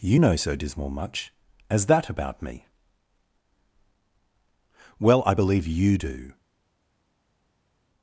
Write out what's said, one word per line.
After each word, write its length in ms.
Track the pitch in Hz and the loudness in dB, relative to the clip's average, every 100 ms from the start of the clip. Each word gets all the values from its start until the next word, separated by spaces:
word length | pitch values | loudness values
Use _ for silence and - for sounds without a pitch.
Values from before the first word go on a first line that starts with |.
You 160 | 92 135 | 4 4
know 200 | 143 80 | 4 2
so 180 | 80 | -2
dismal 360 | 71 73 73 69 | -6 -8 -8 -8
much 420 | 69 98 - - _ _ _ _ | -8 -10 -10 -14 _ _ _ _
As 180 | 107 98 | -2 2
that 220 | 160 - | 0 0
about 320 | 76 69 - | -8 -8 -10
me?... 260 | 67 60 _ _ _ _ _ _ _ _ _ _ _ _ _ _ _ _ _ _ _ _ _ _ - _ | -14 -14 _ _ _ _ _ _ _ _ _ _ _ _ _ _ _ _ _ _ _ _ _ _ -20 _
Well, 240 | 107 127 95 | 4 4 2
I 80 | |
believe 340 | 98 95 98 82 | 2 2 2 0
you 300 | 82 98 98 | 0 2 2
do. 380 | 73 65 65 _ _ _ _ _ _ _ _ _ _ _ _ _ _ _ _ _ | -2 -10 -16 _ _ _ _ _ _ _ _ _ _ _ _ _ _ _ _ _